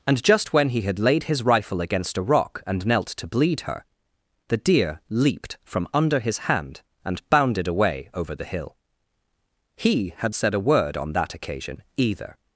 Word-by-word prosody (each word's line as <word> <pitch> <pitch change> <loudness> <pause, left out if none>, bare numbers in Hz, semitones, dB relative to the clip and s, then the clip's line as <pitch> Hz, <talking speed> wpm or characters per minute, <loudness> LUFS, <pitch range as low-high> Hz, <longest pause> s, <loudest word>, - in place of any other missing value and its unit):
And 140 -4 +3
just 210 -3 +5
when 145 -2 +5
he 120 -2 -1
had 100 -1 -3
laid 135 +8 +4
his 150 -6 -1
rifle 105 -7 +2
against 90 +1 -3
a - - 0
rock 95 - +1
and 95 0 -3
knelt 115 -4 +2
to - - -8
bleed 150 - +1
her, - - -8 0.6
the - - +1
deer 75 +4 +2
leaped 130 +5 0
from 90 -1 -4
under 150 0 +3
his 115 -3 -2
hand 65 -2 -2 0.2
and 90 -2 -4
bounded 125 -11 +4
away 85 -7 0
over - - -6
the - - -8
hill. - - -8 1.0
He 90 -3 +1
had 115 -2 -3
said 110 -1 0
a 100 - +1
word 95 - +2
on 75 +3 -5
that - - -1
occasion, - - -9
either. 110 -9 -2
110 Hz, 180 wpm, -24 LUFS, 95-135 Hz, 1.0 s, just